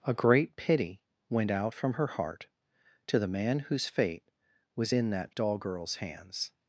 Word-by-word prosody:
A 125 - 0
great 125 +6 +6
pity 105 - +1 0.3
went 110 -3 +1
out 105 +3 0
from 130 0 -1
her 150 -2 +1
heart - - -6 0.6
to - - +4
the 105 - -1
man 105 +9 0
whose 145 -2 -1
fate 85 0 0 0.5
was 115 +1 0
in 120 -3 +3
that 95 -3 -4
doll 105 -3 +1
girl's 90 -4 -5
hands. - - -6
115 Hz, 170 wpm, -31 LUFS, 100-130 Hz, 0.6 s, great